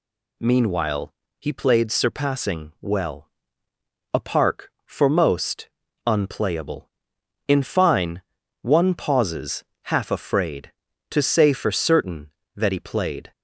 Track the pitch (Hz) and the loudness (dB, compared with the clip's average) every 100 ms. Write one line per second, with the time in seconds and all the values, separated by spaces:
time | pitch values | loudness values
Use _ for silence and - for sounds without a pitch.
0 | _ _ _ _ 117 127 113 87 78 73 | _ _ _ _ 2 2 2 0 -2 -2
1 | 76 _ _ _ 147 143 135 117 113 - | -6 _ _ _ -6 -2 2 4 2 0
2 | - - 143 131 - 82 76 _ - 101 | -2 -2 -4 -4 -4 -4 -8 _ -4 -2
3 | 82 71 _ _ _ _ _ _ _ _ | -2 -6 _ _ _ _ _ _ _ _
4 | _ 127 - 156 110 - - _ _ - | _ -4 0 2 2 0 -16 _ _ 0
5 | 139 160 143 87 - - - _ _ _ | 2 4 2 2 -4 -10 -14 _ _ _
6 | - 104 98 - 104 82 76 73 _ _ | -2 0 -2 -4 -2 -2 -6 -10 _ _
7 | _ _ _ _ - 143 135 - 185 117 | _ _ _ _ 0 0 2 2 2 2
8 | 87 85 _ _ _ _ 117 156 185 180 | 0 -6 _ _ _ _ 2 2 4 0
9 | - 135 98 80 69 - _ _ - 147 | 0 0 0 -4 -8 -12 _ _ -4 -4
10 | 110 117 - 104 87 69 - _ _ _ | -2 -6 -2 -2 -2 -8 -14 _ _ _
11 | _ 151 - - 151 135 110 - - 165 | _ -2 0 4 4 4 -2 -2 2 0
12 | 92 80 73 _ _ 104 104 92 - 110 | 0 -10 -12 _ _ -4 -2 -2 -4 -4
13 | 90 71 - _ | -4 -6 -12 _